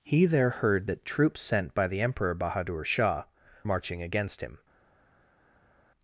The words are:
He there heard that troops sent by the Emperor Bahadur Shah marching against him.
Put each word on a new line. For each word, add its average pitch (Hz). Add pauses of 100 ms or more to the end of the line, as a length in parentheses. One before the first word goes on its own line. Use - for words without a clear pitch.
He 156
there 143
heard 104
that 95
troops -
sent 95
by 98
the 95
Emperor 107
Bahadur 87
Shah 90 (400)
marching 92
against 98
him. 58 (1400)